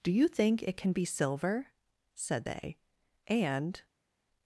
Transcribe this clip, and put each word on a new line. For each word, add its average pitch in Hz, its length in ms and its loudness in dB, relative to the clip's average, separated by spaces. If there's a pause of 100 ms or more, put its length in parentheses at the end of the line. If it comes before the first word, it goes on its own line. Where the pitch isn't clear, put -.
"Do 175 80 2
you 247 160 4
think 220 360 2
it 185 140 -4
can 185 160 0
be 180 120 0
silver?" 175 600 -2 (460)
said - 360 -4
they, - 320 -8 (500)
and 165 540 -2 (640)